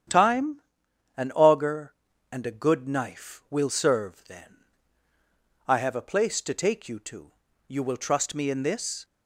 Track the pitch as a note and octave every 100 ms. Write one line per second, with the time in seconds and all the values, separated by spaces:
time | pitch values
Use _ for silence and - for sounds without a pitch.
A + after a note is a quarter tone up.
0 | _ F3+ G#3+ B3 D4 C#4+ _ _ _ _
1 | _ - C3 D#3+ D#3 D3+ D3 D3+ D3 _
2 | _ _ _ C3 A#2 A2 D3+ D#3 C3 C#3
3 | A2+ - - - _ C#3+ C#3 - D3+ A#2
4 | G2+ - - F2+ - _ _ _ _ _
5 | _ _ _ _ _ _ - B2+ B2+ B2
6 | - G3 A3 - - C3 F#3+ A3+ - A2
7 | - G2+ D2 _ _ _ _ C3+ C3 B2
8 | - C#3+ - D3 C#3+ C3+ C#3 A3 - -
9 | - _